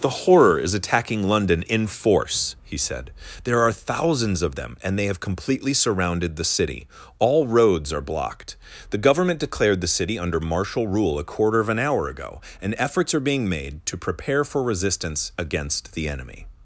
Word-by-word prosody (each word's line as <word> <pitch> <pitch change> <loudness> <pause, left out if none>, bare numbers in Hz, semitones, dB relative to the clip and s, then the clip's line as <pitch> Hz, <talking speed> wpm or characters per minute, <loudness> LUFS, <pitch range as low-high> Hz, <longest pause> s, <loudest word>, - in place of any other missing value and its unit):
"The 135 -2 -2
Horror 185 -1 +8
is 85 - -1
attacking 110 +2 0
London 95 -4 +2
in 110 +3 0
force," 105 - +1
he - - -10
said. - - -4 0.3
"There 120 -1 +2
are 115 0 +5
thousands 115 - -1
of 80 -6 -2
them 60 -1 -10
and 95 +1 -2
they 100 - 0
have 100 -2 -3
completely 130 +9 -2
surrounded 85 - +1
the 85 0 +1
city. - - -1 0.3
All 155 0 +4
roads 110 - +3
are 75 - -3
blocked. 70 - -7 0.3
The 105 - -4
government 175 +4 +4
declared 105 -9 +1
the 90 -1 +1
city 110 - -1
under 85 -3 -2
martial 90 +8 -2
rule 100 -7 0
a - - -9
quarter 110 +1 +2
of 110 0 0
an 115 - +1
hour 145 +5 0
ago - - -13 0.2
and 100 +2 -2
efforts 160 +7 0
are 150 -3 0
being 135 -6 +1
made 75 -3 -6
to - - -5
prepare 140 +1 -1
for 145 -1 -3
resistance 95 -8 -2
against 75 +1 -4
the 80 -2 -4
enemy." 65 -4 -11
100 Hz, 185 wpm, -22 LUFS, 85-125 Hz, 0.3 s, Horror